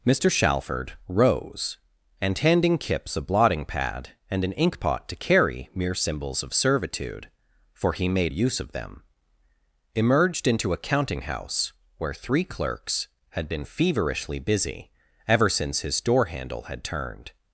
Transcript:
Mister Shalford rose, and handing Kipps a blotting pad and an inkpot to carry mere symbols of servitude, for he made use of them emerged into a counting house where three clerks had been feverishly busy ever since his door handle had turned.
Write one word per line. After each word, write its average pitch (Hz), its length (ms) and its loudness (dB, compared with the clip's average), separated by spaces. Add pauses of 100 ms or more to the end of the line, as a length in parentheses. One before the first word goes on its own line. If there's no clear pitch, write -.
Mister 139 260 4
Shalford 67 640 0 (140)
rose, 95 680 2 (420)
and 95 160 0
handing 170 440 4
Kipps - 360 -4
a 80 60 -2
blotting 90 440 4
pad 64 440 -4 (220)
and 95 120 0
an 92 100 -2
inkpot 110 540 0
to - 80 -8
carry 82 600 2
mere 90 180 0
symbols 71 480 -4
of - 140 -10
servitude, 80 760 -2 (420)
for - 220 0
he 90 140 0
made 90 260 2
use 101 320 0
of 64 140 -10
them 55 280 -10 (920)
emerged 135 540 2
into 110 240 2
a 82 60 0
counting 139 440 -2
house - 520 -6 (240)
where 73 160 -4
three 147 320 0
clerks - 600 -4 (220)
had 85 160 -4
been 76 200 -6
feverishly 82 760 0
busy - 500 -2 (380)
ever 110 220 6
since - 320 -2
his 73 180 -4
door 120 260 4
handle 64 380 -8
had 64 220 -10
turned. 62 480 -8 (220)